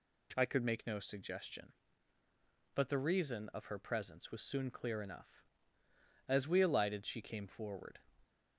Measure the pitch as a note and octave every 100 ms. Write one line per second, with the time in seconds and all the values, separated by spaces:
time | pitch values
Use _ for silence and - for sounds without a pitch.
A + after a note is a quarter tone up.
0 | _ _ _ - B2+ C3+ A#2+ A2+ - G#2
1 | - G2+ F#2+ F#2 - - - _ _ _
2 | _ _ _ _ _ _ _ - C3+ C#3
3 | C#3+ F#3+ D3 A2+ G#2+ G#2+ - G2+ - A2+
4 | G#2+ F2 - A2+ - C#3 C3 - B2 G#2+
5 | G2+ D#2+ - - _ _ _ _ _ _
6 | _ _ - C3+ C3+ F#3 F#3 B2 G#2 G#2
7 | - A#2 - A2 G2+ - G#2 G2 - -
8 | - - - _ _